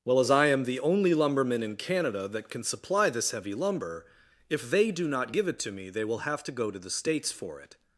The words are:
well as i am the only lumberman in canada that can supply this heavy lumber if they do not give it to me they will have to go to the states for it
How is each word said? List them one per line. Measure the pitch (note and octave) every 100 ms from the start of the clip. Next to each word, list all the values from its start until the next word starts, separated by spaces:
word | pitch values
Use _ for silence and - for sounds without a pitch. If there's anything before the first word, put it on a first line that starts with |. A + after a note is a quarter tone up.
well | A#2+ C3
as | C3
i | C#3 D3
am | C3+
the | B2 B2+
only | D3 G3 F#3
lumberman | D#3+ D3 C#3 B2+ A#2+
in | A2
canada | G#2 - F#3 D3+ G2 G2
that | A2 -
can | B2
supply | A2+ A#2+ - G3 G3+
this | A#2+ C3+
heavy | A2+ G2
lumber | G#2+ G3 F#3+ F2 E2 - _ _ _ _
if | D3+ A#2+
they | F3+ A3
do | F3 E3
not | C3+ A#2+
give | F#3 F#3
it | B2+
to | A2+
me | G2 F#2+
they | G2+
will | G#2+ A2+
have | D3 D3
to | -
go | B2 G#2+
to | F#2+
the | F#2
states | - D#3+ D#3 -
for | - F#2+ C#2+
it | C#2 - _